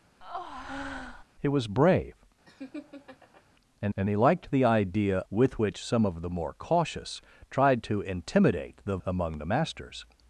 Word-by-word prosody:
He 145 - -1
was 140 -5 0
brave, 145 - +3 1.7
and 100 0 -2
and 100 +1 -1
he 105 - 0
liked 140 - +3
the 135 -3 +3
idea 100 -4 +2
with 130 +6 +2
which 105 -5 -2
some 115 -3 +2
of 85 -4 -4
the 90 - -7
more 85 -1 -6
cautious 165 -1 -2 0.3
tried 130 -4 +4
to 105 -3 -3
intimidate 90 -3 0
the 100 -1 -3
among 85 -4 -3
the 75 - -10
masters. - - -3
105 Hz, 135 wpm, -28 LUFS, 95-130 Hz, 1.7 s, tried